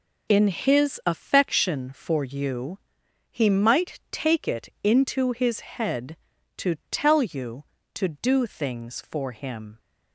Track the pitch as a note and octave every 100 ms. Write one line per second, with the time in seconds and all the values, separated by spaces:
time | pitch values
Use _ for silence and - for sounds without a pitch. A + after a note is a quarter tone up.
0 | _ _ _ G3+ G#3 F3 - C#4+ C#4+ -
1 | - E3 - C#4 C#4 - - C#3+ B2+ -
2 | - D#3+ C3+ C#3 C#3 B2 C3 F#3+ _ _
3 | _ _ _ - G#3+ G3 G#3 C#4+ F#4 -
4 | _ - D#4 D#4+ - A#2 - _ G#3 B3
5 | C4+ C4+ B3+ A#3 B3 A3+ - - G#3+ B2+
6 | B2+ E3 _ _ _ - F#3 E3 _ -
7 | D4 D#4 A#3+ C#3 B2 B2 - _ _ -
8 | F#3 D3 A#3+ C4+ A#3+ - C#3 A#2+ A#2 -
9 | - D3+ C3+ A2+ C3+ A2+ G#2+ G#2+ _ _
10 | _